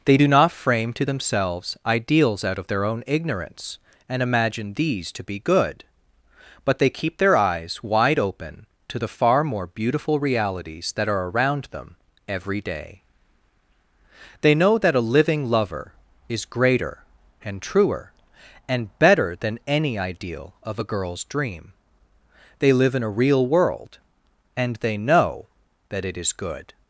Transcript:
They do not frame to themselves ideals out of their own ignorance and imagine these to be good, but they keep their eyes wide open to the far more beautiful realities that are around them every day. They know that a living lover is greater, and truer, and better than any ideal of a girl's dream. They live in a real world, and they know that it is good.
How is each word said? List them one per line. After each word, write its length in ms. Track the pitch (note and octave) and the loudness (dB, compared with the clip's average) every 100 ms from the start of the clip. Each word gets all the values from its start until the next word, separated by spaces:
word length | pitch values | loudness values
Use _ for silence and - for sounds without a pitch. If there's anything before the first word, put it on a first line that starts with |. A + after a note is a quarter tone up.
They 120 | - | 4
do 120 | C3+ C#3+ | 6 6
not 260 | C#3 E3+ | 6 4
frame 400 | - C3+ A#2 A2+ | 2 0 0 -2
to 120 | A#2+ | -4
themselves 720 | C#3 C#3 - G#2 F#2 F2 - - | -4 -4 -2 -2 -2 -4 -8 -8
ideals 600 | A2 A#2 A2+ D#3 C3+ G2+ | -2 -2 2 4 4 0
out 140 | G2+ F#2+ | -4 -6
of 80 | - | -4
their 180 | G2+ | -2
own 180 | G#2 A2+ B2 | -2 -4 -4
ignorance 720 | D#3 E3 G2+ E2 - - - _ _ - | -4 -2 -6 -8 -12 -16 -16 _ _ -10
and 140 | B2+ | -4
imagine 540 | B2 B2 A2+ A2+ G#2 | 0 0 0 -4 -8
these 360 | G2+ D#3+ G#2 D#2+ | -4 -2 -4 -8
to 100 | - | -12
be 160 | F#2+ G2+ | -10 -6
good, 440 | - F#3 E2+ - - _ _ _ _ _ - - | 0 0 0 -6 -20 _ _ _ _ _ -20 -6
but 140 | - C3 | -4 2
they 100 | C3+ | 0
keep 280 | - D#3+ - | 0 -8 0
their 180 | G3 | 2
eyes 480 | C#3+ G2 E2+ E2+ - | 4 2 -2 -8 -12
wide 360 | G#2 A2 B2+ D3+ | -2 2 2 2
open 480 | G2+ - D#2 D#2 - _ - | -2 -4 -16 -16 -20 _ -12
to 100 | A#2+ | -8
the 100 | A#2+ | -8
far 360 | - A#2+ C3 | 0 2 2
more 240 | D#3 G#2 F2 | 0 -4 -8
beautiful 520 | - A2 D3 - D3+ | -4 -2 -2 -2 -2
realities 720 | C#3 A#2+ G#2 F#2 E2 D#2+ - - | 0 0 -2 -4 -10 -12 -8 -4
that 120 | G#2+ | -2
are 220 | G2+ F2+ | -2 -2
around 360 | G#2+ C3+ C#3+ - | -2 0 -2 -8
them 300 | D2+ - E2+ _ _ - | -14 -14 -20 _ _ -8
every 320 | G2 F#2 G2+ | -8 -4 -6
day. 420 | G2 D#2 - - _ _ _ _ _ _ _ _ _ _ _ - - - | -6 -8 -10 -20 _ _ _ _ _ _ _ _ _ _ _ -20 -20 0
They 120 | D3+ | 2
know 240 | D3+ F#3+ A3+ | 4 4 4
that 180 | F#3 C3+ | 4 2
a 140 | A2+ | 4
living 400 | C3+ D#3 D3+ B2+ | 4 4 0 2
lover 440 | A2+ G2+ D2 - - _ _ - | 0 0 -6 -12 -20 _ _ -8
is 180 | A#2 - | -8 -6
greater, 540 | A#2+ B2+ B2+ D#2 - _ _ _ _ | 2 2 2 -2 -10 _ _ _ _
and 200 | G#2+ G2 | -12 -10
truer, 500 | - G3 F#3+ D2+ - _ _ _ - - - | -2 2 2 0 -10 _ _ _ -20 -20 -4
and 300 | B2+ G#2+ _ | -4 -4 _
better 380 | D#3+ F#3+ F#2+ F2 | 6 6 2 -2
than 240 | A2 A2 - | -6 -6 -4
any 300 | D3 D3+ G#2+ | -2 -2 -4
ideal 580 | F#2 F2 F#2 D2+ D2 _ | -6 -6 -10 -10 -12 _
of 160 | A2 G#2+ | -10 -8
a 40 | |
girl's 400 | G#2+ G#2 F2+ F2+ | -4 -4 -4 -8
dream. 480 | - C#3+ C3+ E2 E2 _ _ _ _ _ _ _ - _ | -8 -6 -6 -8 -18 _ _ _ _ _ _ _ -20 _
They 160 | C#3 | 4
live 220 | B2+ C3 B2+ | 6 4 2
in 80 | |
a 60 | A2 | -2
real 360 | G2+ C3 C3+ B2+ | 2 4 4 4
world, 540 | E3 D3 A#1 A1 - _ _ _ _ _ - | 4 2 -2 -12 -20 _ _ _ _ _ -4
and 200 | B2 A2+ | -4 -2
they 200 | A2+ G#2 | -4 -4
know 480 | A2 E3 F#2+ B1+ - _ _ _ _ | 2 2 2 -4 -16 _ _ _ _
that 140 | G2+ | -6
it 140 | F#2 F2 | -6 -4
is 140 | E2 | -6
good. 420 | - F2+ C#2+ - _ | -6 -8 -8 -12 _